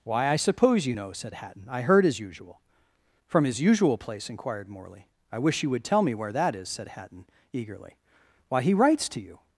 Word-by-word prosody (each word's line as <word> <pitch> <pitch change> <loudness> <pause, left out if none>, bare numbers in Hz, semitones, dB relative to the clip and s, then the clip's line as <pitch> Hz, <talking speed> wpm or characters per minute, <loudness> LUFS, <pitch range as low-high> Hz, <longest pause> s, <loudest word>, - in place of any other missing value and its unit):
"Why, 115 +4 -1
I 145 - +3
suppose 210 - +3
you 125 - -2
know," 100 -3 -9
said - - -11
Hatton, 100 -1 -15
"I 125 -1 -6
heard 190 +9 +6
as 135 -10 +1
usual." 95 -7 -16 0.7
"From 170 -3 +3
his 130 -2 -2
usual 210 +2 +4
place?" 105 -1 -10
inquired 100 -2 -9
Morley. 95 0 -18 0.2
"I 110 - -7
wish 155 +3 +1
you 145 - -1
would 125 -1 -3
tell 210 +1 +2
me 120 - 0
where 105 -1 -7
that - - 0
is," 95 -1 -11
said - - -8
Hatton, 90 +1 -17 0.3
eagerly. 105 -7 -11 0.5
"Why, 130 0 0
he 190 +6 +2
writes 285 +8 +4
to - - -9
you?" - - -19
120 Hz, 215 wpm, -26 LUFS, -, 0.7 s, heard